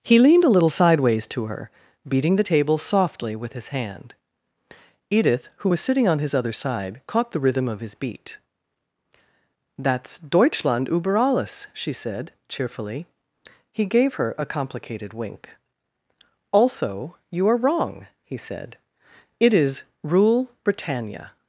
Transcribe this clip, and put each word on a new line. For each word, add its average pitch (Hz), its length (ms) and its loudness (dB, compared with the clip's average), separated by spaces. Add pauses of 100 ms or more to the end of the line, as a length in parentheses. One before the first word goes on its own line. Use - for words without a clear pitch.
He 233 160 6
leaned 320 240 8
a 330 60 4
little 175 200 4
sideways 143 600 4
to 113 180 -6
her, 110 240 -10 (380)
beating 135 280 2
the 202 80 2
table 151 360 2
softly 151 580 -2
with 117 180 -10
his 120 140 -12
hand. 117 460 -8 (960)
Edith, 165 380 2 (100)
who 190 120 -2
was 180 120 2
sitting 262 280 0
on 160 120 2
his 147 140 -2
other 120 180 0
side, 110 560 -6
caught 240 240 -2
the 160 80 -4
rhythm 131 300 0
of 107 100 -6
his 110 160 -10
beat. - 420 -10 (1400)
"That's 131 400 -4
'Deutschland 147 720 2
über 175 280 0
alles,'" 226 560 -2
she - 200 -8
said, 117 400 -8 (160)
cheerfully. 123 580 -8 (640)
He 214 140 -2
gave 240 300 2
her 113 220 -2
a 151 80 -4
complicated 117 680 -8
wink. 110 380 -10 (1000)
"Also, 160 640 0 (160)
you 180 160 0
are 233 100 2
wrong," 247 500 -2 (160)
he 131 140 -10
said. 95 400 -12 (640)
"It 233 140 6
is 139 300 2 (200)
'Rule 214 480 2 (140)
Britannia.'" 123 680 -6 (180)